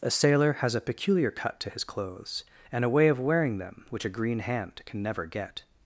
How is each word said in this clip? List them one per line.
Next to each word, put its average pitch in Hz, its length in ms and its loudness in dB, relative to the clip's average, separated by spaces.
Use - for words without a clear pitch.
A 127 60 0
sailor 147 440 4
has 120 200 0
a 117 80 0
peculiar 165 480 0
cut - 300 -6
to - 100 -6
his - 140 -8
clothes, - 600 -8
and 120 120 -2
a 123 60 2
way 151 180 6
of 139 120 4
wearing 139 400 0
them - 320 -12
which 113 120 -6
a 110 60 -2
green 113 300 -2
hand 107 480 -6
can 101 160 -6
never 101 240 -4
get. 95 340 -8